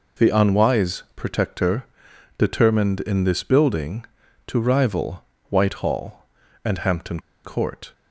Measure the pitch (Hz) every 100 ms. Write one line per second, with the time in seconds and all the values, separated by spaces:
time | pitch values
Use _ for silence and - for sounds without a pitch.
0 | _ _ 117 107 104 98 113 120 90 -
1 | - - - - 98 - 90 110 - _
2 | - - _ - 110 - 113 110 101 95
3 | - 98 92 87 - 131 151 92 73 107
4 | - _ _ _ - 120 117 135 127 92
5 | 55 87 _ _ _ 98 98 - 82 64
6 | - - _ _ _ _ 113 98 98 85
7 | - 85 _ _ - - 95 - - _
8 | _